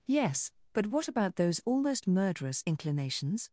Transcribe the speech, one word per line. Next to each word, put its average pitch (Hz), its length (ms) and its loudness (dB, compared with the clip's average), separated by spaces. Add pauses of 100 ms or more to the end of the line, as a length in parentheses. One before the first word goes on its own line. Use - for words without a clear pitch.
"Yes; 254 460 0 (220)
but 220 140 0
what 285 200 -2
about 208 280 0
those 175 300 2
almost 269 420 0
murderous 180 580 0
inclinations. 147 880 -2